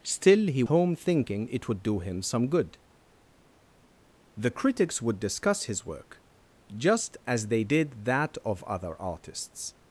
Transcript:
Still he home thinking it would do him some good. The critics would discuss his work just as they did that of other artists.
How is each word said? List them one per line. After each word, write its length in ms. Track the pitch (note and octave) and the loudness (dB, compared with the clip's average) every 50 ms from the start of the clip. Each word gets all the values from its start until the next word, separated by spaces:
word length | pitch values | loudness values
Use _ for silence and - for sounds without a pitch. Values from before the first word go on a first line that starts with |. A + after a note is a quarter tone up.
| _ | _
Still 440 | - - - - F#3 G3 G#3+ G#3+ | -6 -6 4 8 8 8 8 6
he 160 | F3+ C3 C3 A#2+ | 0 2 0 2
home 320 | A#2 D3 E3+ F3+ F3+ E3+ | 4 4 4 4 2 0
thinking 520 | - - F3+ F3 D3+ A#2+ - G2+ G2+ A2 A#2+ | 0 0 2 2 2 2 0 -2 -4 -4 -4
it 200 | - B2 - - | -4 -6 -2 -4
would 140 | A2 F#2+ | -4 -2
do 160 | F#2+ A2 G#2+ F#2+ | 0 -2 -2 -2
him 240 | F2 G2 F2+ F#2 | -2 -4 -6 -6
some 260 | F#2 - - A#2 A#2+ C3+ | -4 -2 0 0 0 2
good. 300 | D#3 E3+ A2 D#2 - - _ _ _ _ _ _ _ _ _ _ _ _ _ _ _ _ _ _ _ _ _ _ _ _ _ _ _ _ _ _ _ | 2 0 0 -2 -8 -20 _ _ _ _ _ _ _ _ _ _ _ _ _ _ _ _ _ _ _ _ _ _ _ _ _ _ _ _ _ _ _
The 140 | G#2+ G#2+ B2 | -2 -2 -2
critics 500 | - - - C4+ B3+ - F#3+ E3 - - | -2 2 0 0 4 4 2 2 2 -2
would 180 | A2+ A#2 A2 F#2 | 0 -2 -2 0
discuss 460 | G2+ G2 - - - G3+ G3+ - - | -4 -6 -4 0 0 0 0 0 -2
his 220 | - G2+ - - | -6 -6 -6 -6
work 360 | - D#2 C2 - _ - - _ _ _ _ _ _ _ _ _ - G2+ | -8 -12 -12 -14 _ -20 -20 _ _ _ _ _ _ _ _ _ -16 -10
just 420 | G#2+ B2+ F3+ A3 A3+ - - - - - | 0 2 2 2 2 0 -6 -10 -10 -2
as 200 | - B2 A#2 A2 | 0 0 0 0
they 180 | G#2 A#2 A2+ A2 | 0 0 0 2
did 400 | G#2 C#3+ D#3+ D#3+ D3 C3 A2 G#2 | 2 2 2 2 0 -4 -6 -2
that 320 | A#2+ B2+ C#3 D3+ D#3 - D#3 - | -2 0 0 0 -2 -6 -6 -4
of 200 | A2+ G2+ F2+ - | -4 -4 -4 -4
other 360 | - G#2 F2+ F#2 F2 D#2+ - | -6 -6 -6 -4 -8 -8 -6
artists. 760 | F#2 F#2 E2 D#2+ - - D#2 - - - _ - - - - _ - _ | -6 -8 -8 -8 -12 -14 -12 -12 -12 -12 _ -12 -14 -14 -14 _ -20 _